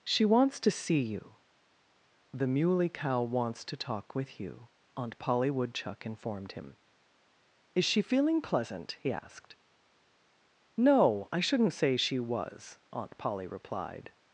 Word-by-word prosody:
"She 220 - +4
wants 255 +6 +5
to 215 - +5
see 165 -5 +1
you. 110 -6 -7 1.0
The 135 +1 -1
Muley 170 +7 +3
Cow 135 -6 -1
wants 120 -1 -2
to 150 - -7
talk 110 -5 -7
with 135 0 -5
you," 120 - -11 0.3
Aunt 120 -4 -7
Polly 125 +2 +1
Woodchuck 125 -4 -4
informed 110 -3 -8
him. 70 - -14 1.0
"Is 180 - +4
she 210 - +4
feeling 295 +7 +3
pleasant?" - - -3
he - - -1
asked. - - -11 1.2
"No, 230 - +6
I 170 - 0
shouldn't 220 - +3
say 130 -3 +2
she 130 +1 +2
was," 120 -1 -6
Aunt - - -8
Polly 95 -3 -4
replied. - - -9
130 Hz, 140 wpm, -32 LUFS, 120-180 Hz, 1.2 s, No